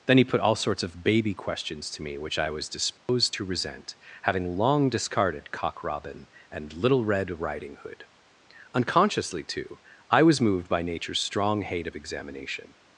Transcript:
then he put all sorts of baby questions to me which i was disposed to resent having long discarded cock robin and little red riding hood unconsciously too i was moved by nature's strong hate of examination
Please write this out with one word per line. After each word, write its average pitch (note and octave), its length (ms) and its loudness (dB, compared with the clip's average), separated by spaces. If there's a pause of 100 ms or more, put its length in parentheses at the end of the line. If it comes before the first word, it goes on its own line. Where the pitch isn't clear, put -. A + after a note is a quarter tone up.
then C3 100 8
he B2+ 80 8
put A#2 160 0
all G#2+ 140 4
sorts - 280 -2
of F2 200 -8
baby G#2+ 300 4
questions - 580 -8
to - 100 -12
me D2 160 -8
which D#2 220 -4
i D#2 100 0
was D#2 200 -6
disposed - 680 -2
to G#2 120 -6
resent E2+ 520 -6 (260)
having F2+ 340 0
long C#3 320 4
discarded G2 640 -2
cock - 320 -6
robin D2 460 -8 (220)
and D#2 220 -10
little A#2 320 2
red F#2+ 340 0
riding D2 440 -6
hood - 220 -16 (680)
unconsciously B2+ 680 2
too - 360 -8 (320)
i C3 120 6
was D#3+ 180 8
moved F#2+ 280 2
by E2+ 140 2
nature's E2+ 380 -4
strong G#2 420 0
hate F2 240 -4
of D#2+ 80 -10
examination D2 800 -10 (240)